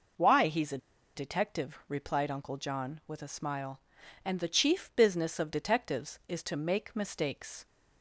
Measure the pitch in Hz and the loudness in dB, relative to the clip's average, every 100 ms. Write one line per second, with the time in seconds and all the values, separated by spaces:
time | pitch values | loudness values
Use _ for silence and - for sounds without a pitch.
0 | _ - 175 277 165 156 147 139 _ _ | _ 4 6 8 6 2 -2 -4 _ _
1 | _ - 139 175 214 - 139 - _ 143 | _ -12 -4 -2 -2 -2 -6 -10 _ -6
2 | - 147 143 139 - 139 147 135 131 156 | -2 -2 0 -4 -6 -8 -4 -4 -6 -8
3 | - 156 139 - 147 143 135 135 _ _ | -12 -12 -10 -8 -6 -4 -6 -12 _ _
4 | - - 190 185 170 - 285 370 - - | -20 -10 -4 -2 0 2 4 2 0 6
5 | 214 175 160 - 156 151 - 240 - 135 | 6 6 -2 -2 -2 -2 2 0 2 -4
6 | 151 - - 175 - 151 156 202 - 214 | -4 -16 -8 -8 -4 -4 -2 -2 -2 -6
7 | 202 - 147 - - - - _ _ _ | -6 -2 -4 -4 -12 -16 -20 _ _ _